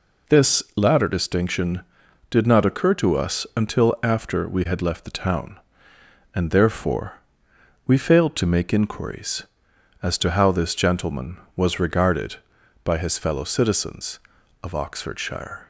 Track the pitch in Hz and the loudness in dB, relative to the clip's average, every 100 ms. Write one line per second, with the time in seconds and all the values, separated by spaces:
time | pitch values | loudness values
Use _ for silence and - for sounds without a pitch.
0 | _ _ _ 151 131 - - - 104 151 | _ _ _ 4 6 0 -4 0 2 4
1 | 107 92 - 90 87 - 87 90 - _ | 2 -2 -2 -2 -2 -2 -4 -4 -10 _
2 | _ _ _ 120 113 113 98 - 180 196 | _ _ _ 2 6 4 4 0 0 2
3 | 98 71 78 - - - 107 - 117 - | 2 0 -2 -6 -6 -4 -2 2 2 2
4 | 117 113 - 90 87 95 87 92 87 82 | 0 -2 -2 -4 -2 -2 -2 -2 -2 -4
5 | - - 95 85 - - _ _ _ - | -10 -6 -2 -2 -4 -18 _ _ _ -20
6 | - _ _ 98 82 92 110 - 78 60 | -20 _ _ -4 2 4 4 2 -4 -4
7 | 101 - _ _ _ _ _ _ - 131 | -6 -16 _ _ _ _ _ _ 0 0
8 | - 170 160 - 87 87 87 107 104 - | 6 4 4 0 2 2 2 0 0 -4
9 | 69 - - - - _ _ _ _ _ | -10 -10 -8 -10 -10 _ _ _ _ _
10 | 92 - 104 90 98 90 85 - 92 90 | -4 0 0 4 4 2 -2 0 0 0
11 | 85 71 65 90 - - 90 - 85 90 | -2 -6 -8 -12 -12 -2 -2 0 -2 2
12 | 92 80 50 - _ _ _ _ - 82 | 2 0 -4 -12 _ _ _ _ -4 -2
13 | 85 - 82 71 73 - 113 98 - - | -2 -4 -2 -4 -4 0 2 0 -4 -10
14 | - - _ _ _ _ 85 76 - - | -14 -14 _ _ _ _ -8 -6 -6 -8
15 | - - - - - - | -10 -8 -8 -8 -12 -14